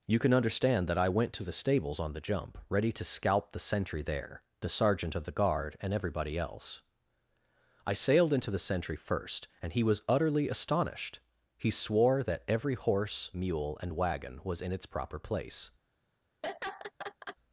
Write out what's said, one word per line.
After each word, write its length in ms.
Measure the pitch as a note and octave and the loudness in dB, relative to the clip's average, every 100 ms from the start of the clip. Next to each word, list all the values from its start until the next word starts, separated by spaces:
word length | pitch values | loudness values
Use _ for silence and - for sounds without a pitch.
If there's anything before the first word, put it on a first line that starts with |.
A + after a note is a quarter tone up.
| - | 2
You 120 | A2+ | 2
can 140 | C#3 | 6
understand 540 | B2+ A2+ - C3 A2+ E2+ | 4 4 2 4 2 2
that 100 | E2+ | 2
I 120 | F#2 | 4
went 240 | G2 A#2 | 2 0
to 100 | - | -2
the 80 | F2 | -4
stables 480 | - - C#3 D2 D2+ | -2 2 2 0 -4
on 140 | D#2 | -4
the 80 | D2+ | -4
jump, 360 | - G2 - - - | -2 -4 -4 -14 -2
ready 220 | G2 A2+ | 0 2
to 120 | - | -2
scalp 480 | - - G2+ G2+ - | -4 0 2 2 2
the 80 | - | -4
sentry 420 | - G#2 G2 D#2 | 0 0 0 -4
there, 420 | D2 C#2+ - - _ _ | -2 -4 -6 -14 _ _
the 80 | F2+ | -2
sergeant 460 | - A2 G2 E2+ | 4 4 4 0
of 100 | E2+ | -4
the 60 | D#2+ | -4
guard, 460 | - F2 D#2 D2+ - | 0 2 2 -4 -6
and 120 | G2 | -2
everybody 440 | G2+ F2+ D#2 D2+ D#2+ | -2 -2 -2 -2 -2
else. 440 | E2 G#1 - - _ _ _ _ _ _ _ _ _ _ | -4 -6 -10 -12 _ _ _ _ _ _ _ _ _ _
I 80 | - | -4
sailed 400 | G2+ - D3+ E3 | 0 4 6 6
into 180 | C3+ G#2 | 2 0
the 80 | G2 | -2
sentry 380 | - F#2 - D#2+ | 0 -2 -2 -8
first 500 | - E2+ - - - _ | -2 -4 -2 -10 -10 _
and 120 | F#2 | -4
he 100 | B2 | 2
was 200 | A2 G#2+ - | 2 2 2
utterly 420 | C3+ D#3 D3 D3 | 2 4 0 0
astonished; 680 | - - D#3 - - - - _ _ _ | -4 0 0 0 -4 -10 -12 _ _ _
he 140 | _ A2 | _ 0
swore 540 | - - G#2+ A#2+ C3+ | 0 2 4 6 4
that 200 | A#2+ E2+ - | 0 -4 0
every 260 | A2+ C#3+ | 0 0
horse, 560 | B2+ - G2 G#2 - - | 0 2 2 0 -4 -4
mule, 460 | F2+ F#2 D#2+ D2 D2+ | -4 -2 0 -2 -4
and 140 | F#2 | -6
wagon 480 | D#2+ F2+ C#2+ C2 C2 | -2 -2 -2 -6 -10
was 200 | F#2+ F2 | -6 -4
in 100 | F2+ | -4
its 140 | F#2 - | -4 -6
proper 340 | - C#2 - | -8 -6 -10
place. 500 | - G2 - - - _ _ _ _ _ _ _ E4+ - F#4+ - G#4 _ G4+ _ - - _ | -4 -6 -4 -8 -10 _ _ _ _ _ _ _ -10 -8 -10 -8 -14 _ -14 _ -16 -16 _